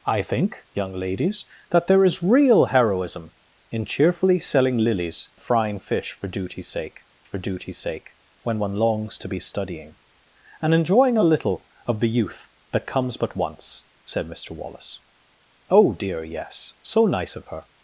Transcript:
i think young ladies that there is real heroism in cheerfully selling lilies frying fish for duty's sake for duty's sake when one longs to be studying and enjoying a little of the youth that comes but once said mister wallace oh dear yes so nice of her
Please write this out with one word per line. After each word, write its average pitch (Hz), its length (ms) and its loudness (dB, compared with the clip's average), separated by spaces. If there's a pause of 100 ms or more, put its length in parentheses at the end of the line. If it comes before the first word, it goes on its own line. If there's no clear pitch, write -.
i 110 180 0
think 135 500 -2
young 95 200 -2
ladies 95 520 -2 (240)
that - 180 2
there 190 160 6
is 180 200 0
real 226 420 6
heroism 92 680 0 (380)
in 113 160 -4
cheerfully 180 540 2
selling 131 380 2
lilies 104 520 0 (100)
frying 107 400 0
fish - 320 -4
for - 160 -10
duty's 92 400 -6
sake - 380 -6 (160)
for - 160 -8
duty's 92 400 -6
sake - 380 -6 (280)
when 113 160 -2
one 101 160 -2
longs 107 440 -2
to - 100 -10
be 92 120 -4
studying - 560 -6 (680)
and 160 100 2
enjoying 214 440 4
a 214 60 4
little 151 440 2 (200)
of 110 140 -2
the 117 80 2
youth 113 400 -2 (240)
that - 140 -2
comes 127 300 -2
but - 200 -4
once - 520 -4 (160)
said 82 240 -4
mister - 260 -10
wallace - 460 -8 (680)
oh 175 260 6
dear 85 280 -4
yes 80 580 -6
so 226 260 2
nice 95 280 -2
of - 140 -12
her 80 160 -12 (200)